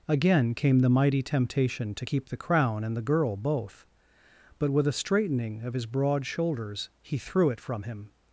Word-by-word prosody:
Again 150 -5 +3
came 135 0 +4
the 130 0 +5
mighty 135 +2 +4
temptation 125 -4 -1
to 125 - -7
keep 135 -1 -3
the 125 - -7
crown 130 -11 +1
and 115 +1 -4
the - - -3
girl 145 -3 +1
both; 115 -2 -4 0.7
but 145 -1 0
with 145 +1 +2
a 145 - +2
straightening 125 - -1
of 125 0 -6
his 125 -3 -4
broad 140 +3 0
shoulders 120 -11 -4
he 145 - -5
threw 170 +7 +2
it 120 - -5
from 115 -6 -7
him. 105 -2 -11
130 Hz, 185 wpm, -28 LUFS, 115-145 Hz, 0.7 s, the